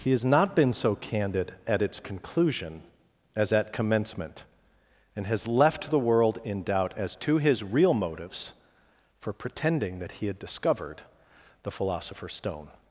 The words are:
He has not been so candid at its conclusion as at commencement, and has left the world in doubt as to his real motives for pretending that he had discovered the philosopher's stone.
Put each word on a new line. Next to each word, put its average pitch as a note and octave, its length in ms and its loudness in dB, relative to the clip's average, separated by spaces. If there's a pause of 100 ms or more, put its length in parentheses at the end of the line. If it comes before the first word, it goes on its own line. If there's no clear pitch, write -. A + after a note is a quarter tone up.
He C3 60 2
has B2 160 2
not D#3 300 4
been C3 180 6
so A2 220 2
candid G2 580 -2 (140)
at G#2 160 2
its - 160 -2
conclusion F#2+ 800 -4 (540)
as G#2+ 180 2
at G#2+ 180 2
commencement, G#2+ 760 -2 (720)
and G2 120 -6
has A2 200 0
left C#3 440 4
the D3+ 80 4
world A#2 440 4
in G2+ 200 -4
doubt F#2+ 340 -2
as F#2+ 200 -4
to D3+ 200 0
his C#3+ 260 2
real C#3+ 300 4
motives E2+ 600 -4 (680)
for - 120 -6
pretending A2+ 680 -2
that F2 140 -10
he - 120 -6
had G2 140 -4
discovered F2+ 640 -4 (580)
the - 80 -6
philosopher's F#2 640 -4
stone. D2+ 360 -8 (220)